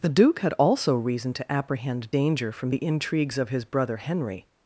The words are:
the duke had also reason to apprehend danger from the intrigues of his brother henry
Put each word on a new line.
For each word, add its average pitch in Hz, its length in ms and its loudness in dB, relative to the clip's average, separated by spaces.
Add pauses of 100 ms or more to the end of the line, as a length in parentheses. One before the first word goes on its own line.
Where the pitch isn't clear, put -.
the 170 80 0
duke 214 300 6
had 180 140 0
also 160 420 4
reason 123 380 -2
to - 180 -8
apprehend 127 600 -4
danger 139 440 0
from 127 180 -4
the 131 140 0
intrigues 151 560 -2
of 123 100 -2
his 123 160 -2
brother 127 320 -2
henry 131 500 -6 (180)